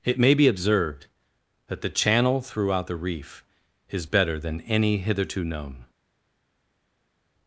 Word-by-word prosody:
It 125 - 0
may 130 +3 +7
be 145 -1 +5
observed, 90 - 0 0.6
that - - -8
the - - -3
channel 125 +5 +3
throughout 100 -7 -2
the 90 - -5
reef 85 -3 -8 0.5
is 90 -5 -5
better 80 -3 +1
than 80 0 -6
any 110 -2 +1
hitherto 100 -2 -3
known. 70 -6 -9
95 Hz, 130 wpm, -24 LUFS, 80-110 Hz, 0.6 s, may